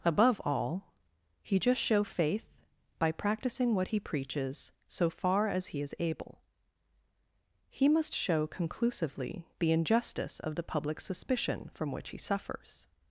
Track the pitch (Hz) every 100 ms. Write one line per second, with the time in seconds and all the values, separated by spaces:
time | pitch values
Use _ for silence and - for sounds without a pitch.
0 | 175 156 247 226 - 131 120 180 - _
1 | _ _ _ _ - 190 240 254 - 208
2 | 208 - 156 214 - - _ _ _ _
3 | 165 - 208 214 254 - 247 202 185 208
4 | - 143 135 147 135 147 - _ _ -
5 | 170 - 180 196 214 185 - 143 143 -
6 | 165 - - - _ _ _ _ _ _
7 | _ _ _ _ _ _ _ - 285 311
8 | 311 - - 156 156 - 165 - 240 -
9 | 147 - 127 - - _ 160 160 160 226
10 | - - - - 156 156 - 151 143 156
11 | - 180 - - - 107 - - 151 131
12 | - - - 202 - - - - - _
13 | _